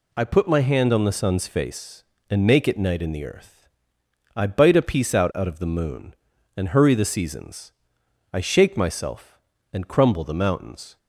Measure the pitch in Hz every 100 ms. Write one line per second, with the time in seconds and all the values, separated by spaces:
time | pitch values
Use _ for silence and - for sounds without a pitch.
0 | _ - 117 139 151 151 131 139 127 113
1 | 104 - 101 92 - 87 65 - - -
2 | _ _ _ 101 101 143 131 104 95 87
3 | 82 76 67 - - _ _ _ _ _
4 | _ _ _ 117 101 98 156 170 - 143
5 | 120 107 90 - 90 80 85 85 80 62
6 | - _ _ _ _ - 95 139 147 117
7 | 101 - 82 58 50 - - _ _ _
8 | _ _ _ 92 - - 190 120 87 -
9 | 67 60 - _ _ _ _ 101 90 -
10 | 131 85 78 80 98 90 55 - - _